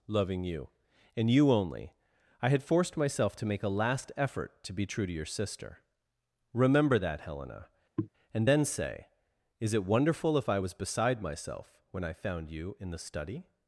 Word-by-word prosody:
Loving 95 -3 0
you, 85 -3 -6 0.5
and 115 0 +2
you 140 +3 +8
only, 100 -8 0 0.5
I 120 - +3
had 140 -1 +4
forced 170 +4 +2
myself 140 -9 +1
to 105 - -6
make 105 -2 -2
a 105 - -1
last 110 +6 0
effort 140 -2 -3
to - - -8
be 100 -1 -3
true 105 +2 -2
to 90 - -6
your 80 -2 -6
sister. - - -6 0.7
Remember 130 +2 +6
that, 85 -7 -3
Helena, 70 -5 -11 0.6
and 110 +3 +1
then 145 +2 +6
say 145 - -3 0.5
is 110 -1 -1
it 110 -4 +2
wonderful 150 - +3
if 135 - -1
I 100 - +3
was 95 -2 -3
beside 125 -4 0
myself, - - -9
when 95 -2 -6
I 80 - -4
found 80 -2 -6
You 80 +5 -9
in 95 -3 -9
the 85 - -8
study?" - - -8
110 Hz, 180 wpm, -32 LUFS, 90-135 Hz, 0.7 s, you